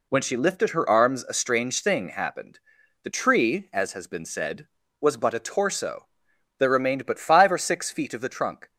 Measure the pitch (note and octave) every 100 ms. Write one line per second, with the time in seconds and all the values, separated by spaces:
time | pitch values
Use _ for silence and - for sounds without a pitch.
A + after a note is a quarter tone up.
0 | _ C3+ - A#2+ D#3+ F#3 G#2+ E3 - A2
1 | B2 C3 - - - A#2 B2 - - C#3+
2 | E2+ F#2 D#2+ - - - _ _ _ _
3 | - - B3+ A#3 A2+ F3+ G3 G2+ G2 G2
4 | - F2+ D#2+ - D#2 F2 - _ _ _
5 | D3 B2 A#2 A2+ - - G3 - F2 G#1+
6 | _ _ _ _ _ _ C3 C3 C3 C3+
7 | B2 A#2 - E3 G3 F3 - F3 - -
8 | C3 A#2+ B2 - G#2+ D2+ -